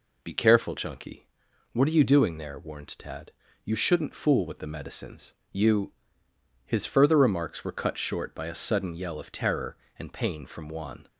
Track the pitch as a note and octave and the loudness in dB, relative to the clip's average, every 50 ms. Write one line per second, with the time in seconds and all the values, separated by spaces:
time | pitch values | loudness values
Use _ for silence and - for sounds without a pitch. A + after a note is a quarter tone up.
0 | _ _ _ _ _ E2+ D#2 - - A2+ A#2 A#2 - F2 D#2 - - E2 C2+ - | _ _ _ _ _ -10 -8 4 8 8 8 8 6 -2 -6 -6 -6 -8 -8 -10
1 | - - - - _ _ _ _ _ _ _ _ _ _ _ A#2 C3+ D#3 D#3+ D#3+ | -12 -14 -14 -16 _ _ _ _ _ _ _ _ _ _ _ 0 0 2 4 2
2 | C3+ A2+ C#3 D3 A#2+ F2 E2 D#2 D#2 D2 C#2+ C#2+ - D#2 D2+ D2 D2 - - - | 4 6 6 4 4 2 0 -6 -8 -10 -10 -10 -10 -10 -12 -10 -10 -12 -12 -10
3 | - C#2+ C#2 D2 D#2+ - _ _ _ _ _ _ _ G#2+ A2 - - - F3+ E3 | -10 -10 -10 -10 -12 -16 _ _ _ _ _ _ _ -4 -2 0 2 2 2 2
4 | D#3+ C3 - - - D3 C#3+ A2+ F2 D2+ - - - D2+ D#2 D2+ D2 - - - | 0 -6 -6 -2 2 2 4 4 2 -2 -6 -8 -8 -8 -8 -8 -6 -4 -6 -6
5 | - A1+ - - - - _ _ _ _ - F#2+ G#2 A2 G#2+ G#2 G2 - _ _ | -6 -8 -12 -14 -14 -14 _ _ _ _ -2 2 4 4 4 2 -2 -6 _ _
6 | _ _ _ _ _ _ _ _ _ _ _ _ _ _ - G#2+ - - - C3 | _ _ _ _ _ _ _ _ _ _ _ _ _ _ -2 -2 -2 2 4 4
7 | C#3+ D3 D#3+ D3+ C3+ A#2 F#2+ E2+ E2+ D#2+ - - - F#2 - - - G2+ - - | 6 6 6 6 6 4 2 0 -4 -6 -8 -8 -8 -8 -8 -4 -4 -4 -4 -2
8 | - - G2+ F2 D#2+ - _ - D#2+ E2 E2 - - - A2 G2+ F#2+ F2+ E2 E2 | -4 -4 -4 -4 -6 -6 _ -8 -8 -4 -2 0 2 2 2 0 0 -4 -6 -6
9 | F#2 F2 D#2+ D2+ D2+ - - - A#2 G#2+ F2 D2 C2 B1 - _ _ _ _ - | -6 -6 -6 -8 -10 -10 -8 -4 -2 -2 -2 -2 -4 -8 -10 _ _ _ _ -14
10 | E2 D#2+ - - B2 G2+ E2 D2+ C#2+ - - - D#2 D2+ D#2 D#2+ D2+ C#2+ A#1+ - | -12 -12 -6 -4 -4 -4 -4 -6 -10 -12 -12 -12 -10 -8 -8 -8 -8 -8 -12 -14
11 | - _ _ | -18 _ _